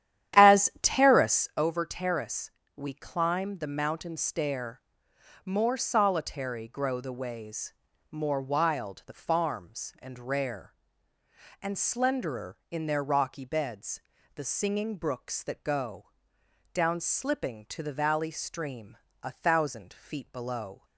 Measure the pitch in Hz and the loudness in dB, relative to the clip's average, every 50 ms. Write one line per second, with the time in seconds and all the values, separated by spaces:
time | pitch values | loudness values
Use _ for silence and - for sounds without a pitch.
0 | _ _ _ _ _ _ - 208 202 202 202 196 - - _ - - - - - | _ _ _ _ _ _ 10 12 12 12 12 10 6 0 _ -2 -2 -2 4 6
1 | 269 277 247 170 117 110 - - - - _ - 151 165 151 170 165 160 - - | 8 8 10 8 6 6 2 -2 -2 -4 _ -2 0 0 0 -4 -6 -6 -8 -4
2 | 180 180 180 147 117 - - - - - _ _ _ _ _ - 139 143 135 _ | -2 0 0 0 -2 -4 -8 -12 -12 -14 _ _ _ _ _ -8 -8 -8 -8 _
3 | - - - 175 165 170 175 185 196 202 202 165 156 143 143 143 147 151 160 160 | -16 -8 -2 0 0 2 0 0 -2 -6 -6 -6 -6 -4 -4 -2 -2 -2 -2 -4
4 | - 170 165 156 - - - 170 151 143 139 127 123 117 117 _ _ _ _ _ | -6 -10 -6 -6 -6 -4 -2 -2 -2 0 -2 -2 -4 -8 -10 _ _ _ _ _
5 | _ _ _ _ _ - - - _ 185 190 208 220 233 262 247 - - - 226 | _ _ _ _ _ -20 -20 -14 _ -4 0 0 2 2 0 -2 -4 0 2 4
6 | 202 202 185 165 151 - - 147 135 127 120 117 113 117 - 139 139 135 127 127 | 4 4 2 0 -2 -4 -8 -6 -6 -6 -6 -6 -8 -10 -4 -2 -2 0 -2 -2
7 | 127 135 127 123 131 123 120 117 110 107 107 - - - _ _ _ _ _ _ | -4 -8 -6 -6 -6 -6 -6 -8 -10 -10 -10 -10 -10 -12 _ _ _ _ _ _
8 | _ _ - 156 156 147 143 135 135 131 143 147 165 165 156 135 113 98 95 - | _ _ -6 -4 0 0 0 -2 0 0 0 2 2 2 0 -2 -4 -8 -10 -14
9 | - - - - - - 165 170 170 151 123 104 87 85 113 - - - - - | -16 -18 -20 -12 0 0 2 2 2 0 -2 -4 -8 -12 -14 -14 -14 -14 -14 -14
10 | - 131 131 123 123 127 139 143 139 127 113 92 - - _ _ _ _ _ _ | -14 -12 -12 -10 -4 -2 -2 -2 -2 -2 -4 -8 -12 -18 _ _ _ _ _ _
11 | _ _ _ _ _ _ _ _ - - - _ - 196 202 - - - - 233 | _ _ _ _ _ _ _ _ -20 -20 -18 _ -6 -6 -4 -4 -4 -4 -2 0
12 | 254 262 269 262 202 160 131 110 98 92 92 _ _ _ 165 165 160 151 147 147 | 0 0 0 0 -2 -4 -4 -4 -8 -10 -12 _ _ _ -6 -4 -2 0 -2 -2
13 | 143 135 147 139 135 127 - - 131 123 156 156 147 127 110 101 - - - - | 0 2 2 2 2 0 -4 -14 -10 -4 -2 -2 -2 -2 -6 -10 -10 -12 -12 -12
14 | _ _ _ _ _ _ _ - 139 - - - - 196 202 208 214 226 214 160 | _ _ _ _ _ _ _ -10 -8 -8 -4 -2 -2 -2 -2 -2 -2 -4 -6 -4
15 | 156 156 127 - _ - - - - - 120 _ _ 151 147 143 131 113 98 95 | -2 -4 -4 -4 _ -10 -10 -8 -6 -8 -10 _ _ -2 -2 -2 -2 -6 -8 -12
16 | - _ _ _ _ _ _ _ _ _ _ _ _ _ _ 180 165 165 170 170 | -16 _ _ _ _ _ _ _ _ _ _ _ _ _ _ 0 2 2 0 -2
17 | - - - - - 269 294 285 - 135 113 110 107 _ - - 151 147 131 139 | -4 -4 -4 -2 0 -2 -2 -2 -2 -6 -6 -10 -14 _ -10 -6 -6 -6 -2 0
18 | 147 151 156 156 160 160 151 - - - - 175 160 143 131 117 107 90 117 - | 2 2 2 2 0 -4 -6 -8 -10 -10 -8 -6 -6 -6 -6 -10 -14 -18 -20 -20
19 | _ _ _ _ - 127 - _ - 175 165 160 151 143 - 113 92 - - - | _ _ _ _ -10 -10 -10 _ 2 2 4 4 2 0 -4 -12 -14 -16 -20 -20
20 | - - - 143 - _ - 127 120 123 123 117 110 98 98 104 _ _ _ | -14 -10 -10 -10 -10 _ -10 -8 -6 -4 -4 -4 -6 -8 -10 -16 _ _ _